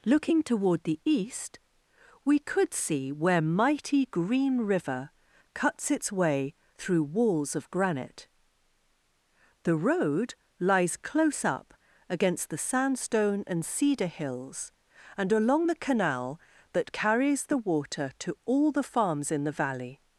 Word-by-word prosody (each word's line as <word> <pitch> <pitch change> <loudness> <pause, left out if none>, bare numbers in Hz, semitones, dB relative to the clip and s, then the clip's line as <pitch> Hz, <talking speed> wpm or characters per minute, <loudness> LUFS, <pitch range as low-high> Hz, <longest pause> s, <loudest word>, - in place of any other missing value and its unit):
Looking 305 +6 +4
toward 195 - +1
the 160 -2 -1
east 270 -7 -1 0.7
we 290 +1 +5
could 370 +4 0
see 140 -4 -1
where 170 +4 +3
mighty 265 - +2
Green 255 +6 +1
River 150 - -2 0.4
cuts - - -1
its 275 -7 0
way 150 -7 0 0.2
through 170 -4 +1
walls 160 - +1
of 155 - -6
granite. 180 -8 -3 1.4
The 170 - +3
road 225 - +1 0.2
lies 180 -2 +3
close 310 -1 0
up - - -2 0.3
against 180 -2 0
the 160 - -7
sandstone 230 - +1
and 165 -3 -2
cedar 280 - +1
hills 135 -6 -7 0.5
and 195 +1 0
along 270 +10 +4
the 340 -2 -1
canal 155 - 0 0.3
that - - -1
carries 255 +6 +2
the 295 -2 +1
water 150 - -2
to 175 - -5
all 285 +5 +3
the 285 -1 0
farms 165 - 0
in 150 -2 -1
the 150 -2 -3
valley. 135 -3 -4
195 Hz, 130 wpm, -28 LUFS, -, 1.4 s, we